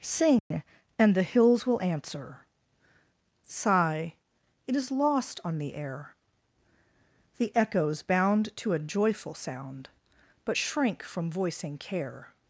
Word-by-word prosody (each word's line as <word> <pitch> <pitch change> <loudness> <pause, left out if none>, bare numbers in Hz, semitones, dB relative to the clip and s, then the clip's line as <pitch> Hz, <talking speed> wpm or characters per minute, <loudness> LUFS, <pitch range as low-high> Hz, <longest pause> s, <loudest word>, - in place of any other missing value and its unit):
Sing, 285 - +2 0.3
and 220 -2 +7
the 190 - +3
hills 235 +5 +5
will 240 -2 +3
answer; 155 -6 -6 1.0
Sigh, 165 -5 +1 0.5
it 255 - -3
is 275 0 -1
lost 275 -1 0
on 165 -3 -4
the 145 -2 -7
air; 145 -1 -10 1.2
The 235 -3 -1
echoes 185 -10 +1
bound 205 +3 +2
to 215 - -3
a 165 - +1
joyful 200 +2 -1
sound, 135 -2 -11 0.6
But - - -1
shrink 270 -9 0
from 165 -2 -6
voicing 170 -4 -4
care. 160 - -8
185 Hz, 120 wpm, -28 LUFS, 155-230 Hz, 1.2 s, and